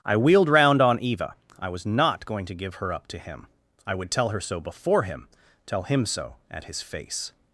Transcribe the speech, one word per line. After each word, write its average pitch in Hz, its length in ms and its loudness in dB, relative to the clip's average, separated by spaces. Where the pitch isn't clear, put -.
I 104 120 2
wheeled 165 320 6
round 143 320 6
on 123 180 6
Eva. 113 360 -4
I 92 100 -6
was 90 160 -8
not 120 400 0
going 101 200 -4
to 95 80 -10
give 90 220 -8
her 92 160 -6
up 82 160 -8
to - 100 -14
him. 80 280 -14
I 98 80 -4
would 92 160 -6
tell 120 200 0
her 104 100 -4
so 90 200 -8
before 165 440 -2
him 76 240 -10
tell 95 140 -4
him 135 200 0
so 65 300 -8
at 82 140 -12
his - 180 -14
face. - 500 -12